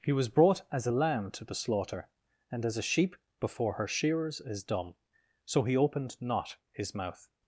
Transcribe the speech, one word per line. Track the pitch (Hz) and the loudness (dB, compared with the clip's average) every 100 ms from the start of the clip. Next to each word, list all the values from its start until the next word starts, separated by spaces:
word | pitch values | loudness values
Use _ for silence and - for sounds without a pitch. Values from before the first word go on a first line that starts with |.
He | - | 2
was | 139 120 | 0 2
brought | 147 175 185 - | 6 6 6 -2
as | 139 120 | -2 0
a | |
lamb | 120 160 131 98 | 2 2 0 -4
to | - | -10
the | 110 | -10
slaughter, | - - 104 95 92 - _ _ _ _ | -6 0 0 0 -8 -10 _ _ _ _
and | 120 | -4
as | 113 110 | -2 -2
a | |
sheep | - - 180 - _ _ | 0 2 2 -2 _ _
before | - - 113 | -6 -2 -2
her | - - | -2 -4
shearers | - 151 160 160 147 | 0 0 0 -2 -6
is | 127 101 | -8 -8
dumb, | - 101 87 - _ _ _ _ | -2 -4 -4 -14 _ _ _ _
so | - 147 | -2 0
he | 120 127 | 2 4
opened | 143 143 131 - | 2 0 -6 -8
not | 123 107 - - _ | -2 -2 -2 -14 _
his | - 139 | -8 -8
mouth. | - 92 - - _ | -6 -8 -8 -20 _